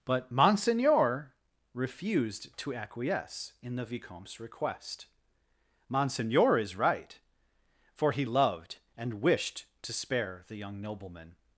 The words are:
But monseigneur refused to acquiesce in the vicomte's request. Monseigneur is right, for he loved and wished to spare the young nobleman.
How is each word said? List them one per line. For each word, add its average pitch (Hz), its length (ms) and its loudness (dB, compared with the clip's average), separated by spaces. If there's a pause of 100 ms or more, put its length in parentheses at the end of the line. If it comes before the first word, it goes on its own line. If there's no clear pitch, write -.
But 127 260 0
monseigneur 190 1000 4 (400)
refused 127 840 -2
to 139 160 -8
acquiesce 120 880 -6
in 123 140 -8
the 123 100 -4
vicomte's 104 540 -10
request. - 680 -8 (840)
Monseigneur 135 720 4
is 104 180 -2
right, 117 440 0 (720)
for 151 180 2
he 131 140 -2
loved 113 540 0 (200)
and 117 240 -6
wished - 440 2 (180)
to 117 100 -10
spare 95 560 -4
the 107 80 -10
young 101 240 -10
nobleman. 92 540 -10 (220)